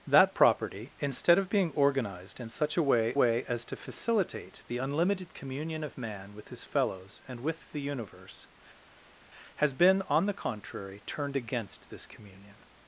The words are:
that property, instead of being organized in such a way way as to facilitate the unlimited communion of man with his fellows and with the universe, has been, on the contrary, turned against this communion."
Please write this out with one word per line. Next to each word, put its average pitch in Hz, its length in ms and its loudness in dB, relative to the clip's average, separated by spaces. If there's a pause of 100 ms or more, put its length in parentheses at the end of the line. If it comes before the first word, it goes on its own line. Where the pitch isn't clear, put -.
that 165 260 6
property, 110 640 2
instead 147 380 4
of 190 120 -2
being 190 220 2
organized 117 680 0
in 113 100 -6
such - 260 0
a 170 80 2
way 120 320 4
way 123 340 4
as 120 180 -2
to - 100 -4
facilitate 127 920 -2
the 120 100 -4
unlimited 165 560 0
communion 156 500 -4
of 143 140 -6
man 101 360 -6
with 104 160 -10
his 123 140 -8
fellows 101 640 -2
and 123 120 -8
with 147 320 -4
the 151 100 -4
universe, 117 680 -8 (1080)
has 143 180 0
been, 190 340 6
on 160 160 4
the 202 80 0
contrary, 104 720 -6
turned 143 320 -4
against 117 540 -4
this 101 160 -10
communion." 101 480 -16 (340)